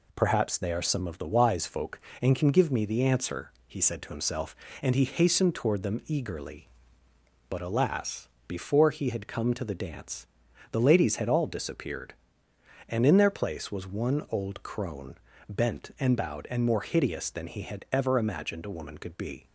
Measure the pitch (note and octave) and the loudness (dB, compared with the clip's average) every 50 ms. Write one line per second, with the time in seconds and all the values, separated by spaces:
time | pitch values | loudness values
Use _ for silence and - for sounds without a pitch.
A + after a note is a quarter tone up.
0 | _ _ _ - A2 G#2+ A#2 G#2 A2 - - - F#2 F2 E2+ F2 F2 - - F#2+ | _ _ _ 2 2 4 4 2 2 0 -2 -4 -2 -2 -2 -2 0 0 0 0
1 | F#2 F2 E2 - - D#2 F#2+ A#2+ A#2+ A#2 G2 E2+ - - - - - - - - | -2 -4 -6 -6 -6 0 4 4 6 6 4 0 -4 -4 -4 -6 -6 -6 -8 -16
2 | - - - - - B2+ C3+ - D#3 C#3+ C#3 F#3 F3 D3 C3+ A2+ G#2+ G2 A2 A#2 | -18 -20 -8 0 2 4 4 6 4 6 6 6 4 4 2 -2 0 0 0 2
3 | C3 C3+ C3 B2 - - - C2 - - _ _ _ _ - G2 - - E2+ D#2+ | 2 2 2 2 0 -4 -6 -6 -8 -10 _ _ _ _ -4 0 0 0 0 -2
4 | - - D2+ D2+ - - E2 D#2 D2+ - - - - - - - - C3 A#2+ C3 | -8 -10 -8 -4 -4 -2 -2 -2 -4 -6 -8 -18 -18 -18 -14 -2 -2 0 2 2
5 | C3+ - - - E3+ F3 - - F#3+ F3 - - - A2+ G#2 G2 F#2+ G2+ G#2 B2 | 2 0 4 2 4 4 4 4 2 2 2 0 0 0 0 0 -2 -2 -4 -4
6 | - - D#3 C#3+ B2+ G#2+ F2+ D2+ C#2+ D2 D2+ D2+ - _ - - _ _ _ _ | -4 -4 -4 -4 -4 -4 -6 -6 -8 -10 -12 -14 -16 _ -20 -20 _ _ _ _
7 | _ _ _ _ _ _ _ _ _ _ F#2+ F2 F2+ F2+ G2 B2 C3+ A2+ D2+ - | _ _ _ _ _ _ _ _ _ _ -6 -4 -4 -2 0 0 0 0 -2 -6
8 | - - - - - _ _ _ _ - - - - - C#3+ C#3+ D#3 D3+ C3 - | -8 -8 -12 -12 -16 _ _ _ _ -8 -8 -8 -4 2 4 4 4 4 2 -2
9 | C#3+ B2 G#2+ A2 G#2 - - A#2 A2+ B2 A#2+ - B2 G#2+ F#2+ F2+ G2 E2+ D#2+ - | -4 -4 -4 -4 -8 -6 -4 -2 0 0 0 -2 -4 -6 -4 -4 -6 -8 -8 -12
10 | - - - - - _ _ _ _ _ _ - - _ - A2+ A#2+ C3+ E3 F#3 | -12 -12 -12 -12 -12 _ _ _ _ _ _ -20 -14 _ 0 4 6 6 8 8
11 | C#3 G#2+ - - A2 G#2+ C3 E3+ E3 F#2+ - - - - - - - - C#2 C2+ | 6 4 2 0 0 2 2 0 0 -2 -4 -6 -6 -6 -8 -8 -8 -8 -8 -8
12 | C2 - - _ _ _ _ _ _ _ _ _ _ - - - - - A#2 A2+ | -10 -14 -18 _ _ _ _ _ _ _ _ _ _ -20 -20 -20 -10 -4 0 4
13 | A#2 C#3 F3 G3+ G3+ G3+ G3+ - - E2 D#2 D2 - - G2+ F#2+ F#2 F#2 F#2+ G#2 | 6 8 8 8 6 4 2 0 -2 -2 -2 -6 -6 -6 -6 -6 -6 -6 -4 -2
14 | A#2 B2 C#3 D3 - - - G2+ G2 G2 G2 - _ - - - G2 F2 D2+ C#2 | 0 0 0 -2 -2 -2 -4 -2 -2 -4 -8 -10 _ -10 -6 -4 -4 -4 -6 -8
15 | C#2 C2 C2+ - _ _ - - - - G#2 - A#2+ A#2+ E2+ - - - - - | -10 -12 -14 -16 _ _ -20 -20 -14 -8 0 0 2 2 0 -4 -10 -16 -6 0
16 | C3+ B2+ B2 G#2 F2+ D#2 D2+ D2 - - B2 A#2+ A#2+ A#2 A2+ G#2 - - - E3 | 2 2 4 2 0 -4 -6 -8 -8 -4 -2 0 2 2 2 0 0 0 0 2
17 | D3+ G#2 E2 D2+ - - _ E2+ D#2+ E2+ - G2+ F#2+ - G#2+ F#2+ - _ - C3+ | 2 2 -2 -4 -6 -6 _ -6 -8 -6 -8 -10 -8 -8 -10 -10 -4 _ 0 0
18 | B2 C3 C3 B2 A2 G#2+ F#2 D#2+ D#2 - E2 E2 D#2+ G#2 F#2+ E2 D2+ D2+ D#2 D#2 | 2 2 2 2 2 0 -2 -4 -6 -6 -8 -8 -8 -8 -8 -8 -8 -10 -12 -10
19 | - F2 D#2+ - G2 D#2 C#2 C2+ _ _ | -10 -10 -8 -8 -8 -8 -8 -10 _ _